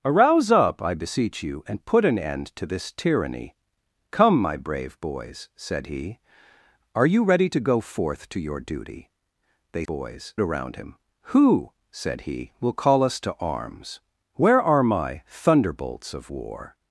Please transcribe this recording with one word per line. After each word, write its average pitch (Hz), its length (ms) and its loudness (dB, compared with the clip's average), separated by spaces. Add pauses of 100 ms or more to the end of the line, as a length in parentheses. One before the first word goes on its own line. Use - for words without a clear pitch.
arouse 226 480 4
up, 139 300 4
I 90 120 -2
beseech 101 500 -4
you, 73 240 -8
and - 180 -8
put 220 200 4
an 131 120 2
end 73 380 -4
to - 100 -6
this - 260 -8
tyranny. 71 640 -4 (540)
Come, 202 300 6
my 78 180 0
brave 67 420 -6
boys," 67 560 -10
said 71 320 -8
he, 76 300 -8 (800)
"are 120 100 4
you 202 180 4
ready 185 260 4
to 151 100 0
go 120 200 2
forth 80 500 -4
to 101 100 -6
your 73 200 -6
duty?" 64 520 -12 (600)
They 85 140 -6
boys 67 540 -10
around 73 360 -4
him. - 220 -16 (360)
"Who," 254 380 4 (200)
said - 300 -6
he, 64 400 -8
"will 120 120 -2
call 135 300 4
us 127 180 -2
to 95 200 -6
arms? 62 580 -8 (360)
Where 233 260 4
are 151 220 4
my 80 440 0
thunderbolts 78 880 0
of 69 180 -10
war? 58 480 -12 (140)